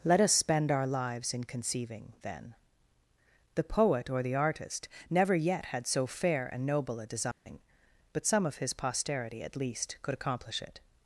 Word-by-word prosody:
Let 175 +3 +6
us 210 -3 +8
spend 155 -2 +5
our 135 -2 +2
lives 125 -2 -2
in 125 -1 -5
conceiving 120 -1 -5
then. 115 -1 -10 1.0
The 165 - +1
poet 160 - +3
or 130 -1 -1
the 125 0 -2
artist 150 +3 -1 0.2
never 190 +3 +5
yet 175 +2 0
had 125 -2 -5
so 130 +1 +2
fair 140 -2 0
and 125 +1 -5
noble 140 -5 -1
a 110 - -9
design 115 0 -5 0.5
but 155 0 -4
some 210 +1 +5
of 150 - -3
his 130 -1 -1
posterity 125 -3 -2
at - - -10
least 130 -5 -3
could - - -4
accomplish - - -4
it. - - -15
130 Hz, 175 wpm, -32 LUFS, 125-155 Hz, 1.0 s, us